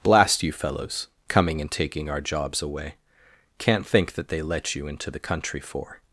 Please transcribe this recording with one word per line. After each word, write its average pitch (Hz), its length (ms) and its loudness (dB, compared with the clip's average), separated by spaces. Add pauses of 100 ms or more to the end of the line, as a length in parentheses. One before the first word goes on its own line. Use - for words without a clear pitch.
Blast 104 380 8
you 82 100 0
fellows, - 560 -6 (200)
coming 82 340 4
and 73 80 -6
taking 76 400 -4
our 73 120 -4
jobs 73 400 -4
away! 73 340 -6 (600)
Can't 110 280 2
think 95 280 4
that - 180 -8
they 80 120 -2
let 80 340 -4
you 73 120 -6
into - 240 -8
the - 80 -10
country 82 420 -4
for." - 400 -10 (120)